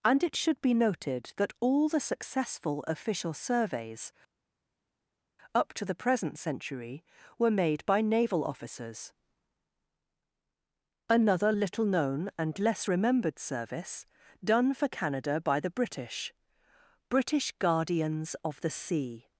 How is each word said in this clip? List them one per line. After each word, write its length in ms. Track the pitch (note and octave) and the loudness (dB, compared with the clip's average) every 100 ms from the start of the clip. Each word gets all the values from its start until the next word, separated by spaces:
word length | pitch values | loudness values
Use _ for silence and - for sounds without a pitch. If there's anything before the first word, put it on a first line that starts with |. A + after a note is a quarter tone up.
And 200 | A3 C#4 | 6 4
it 120 | F4 | 2
should 240 | - - D4+ | 0 0 2
be 120 | B3+ | 2
noted 580 | A#3 A3+ F3+ - B2+ - - | 4 2 0 -4 -6 -6 -4
that 160 | G3 - | -4 0
all 280 | B3 C#4 D4+ | 2 4 2
the 120 | D#4+ | 0
successful 840 | - - - C4 B3+ - E3 D3 - | -2 -6 -4 -4 -4 -6 -4 -4 -4
official 460 | D#3+ - F#3+ E3 | -4 -4 -4 -4
surveys, 800 | D3 - A#3+ G#3+ A#2+ A2+ A2+ - _ _ _ _ _ _ _ _ _ _ _ _ _ - | -6 -2 0 0 -4 -8 -12 -16 _ _ _ _ _ _ _ _ _ _ _ _ _ -2
up 200 | A#3 - | -2 -2
to 100 | - | -6
the 100 | F#3+ | -6
present 420 | F3+ A#3+ C4 D#3+ C#3+ | -2 0 0 0 -4
century, 680 | E3+ C3+ - C3 A#2 C#3 _ - - _ | -6 -6 -6 -8 -8 -12 _ -20 -20 _
were 120 | A#3 | 2
made 340 | G#3 E3 D3+ | 4 2 0
by 160 | - G3 | 2 2
naval 420 | A3 A3 A#3 E3+ | 4 2 2 0
officers 720 | C#3+ C3+ B2 - A2+ A2+ - _ _ _ _ _ _ _ _ _ _ _ _ _ _ _ _ _ _ _ - | -2 -6 -12 -10 -12 -12 -16 _ _ _ _ _ _ _ _ _ _ _ _ _ _ _ _ _ _ _ 2
another 440 | A#3 A3 F3+ G#3 | 4 6 6 4
little 340 | G#3 G3 - | 2 0 0
known 460 | G#3+ F#3 C3+ C3+ F#3 - | 2 4 2 0 -4 -2
and 180 | D#3+ D#3 | -2 0
less 320 | G#3+ G#3+ - | 0 0 0
remembered 520 | F3+ A3+ B3+ F3 - | 2 4 2 0 -4
service 680 | - B2+ A#2 C3+ - - - _ - _ | -6 -6 -4 -8 -8 -14 -18 _ -20 _
done 260 | F#3+ A3+ B3+ | 2 4 4
for 160 | C4+ C#4 | 2 -2
Canada 540 | - D#3+ C#3 D3 D3+ | -2 -2 -2 0 0
by 180 | D#3+ C#3+ | 2 0
the 120 | F3+ | 0
British 600 | - A#3+ - A#2+ - - _ _ _ _ _ _ _ _ | -2 -4 -4 -10 -10 -12 _ _ _ _ _ _ _ _
British 420 | B3+ - D4 - | 0 2 0 -2
guardians 840 | - F3+ D#3+ D#3+ E3+ D#3 D#3 D#3 - | -2 2 2 2 0 0 -2 -6 -6
of 160 | D#3+ - | -8 -4
the 80 | E3 | -6
sea. 560 | - - E3 B2+ A#2 _ | -6 -4 -2 -2 -10 _